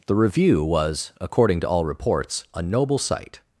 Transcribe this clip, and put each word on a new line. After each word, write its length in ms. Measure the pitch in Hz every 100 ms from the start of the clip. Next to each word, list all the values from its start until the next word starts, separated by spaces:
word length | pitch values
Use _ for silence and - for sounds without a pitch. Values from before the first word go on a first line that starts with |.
| -
The 80 |
review 480 | 101 110 151 185 90
was, 480 | 78 82 78 78 - _
according 380 | - - 113 87
to 100 | -
all 160 | 87
reports, 580 | 80 69 123 80 - - -
a 60 | -
noble 340 | 85 113 139 135
sight. 440 | - - 85 - _ _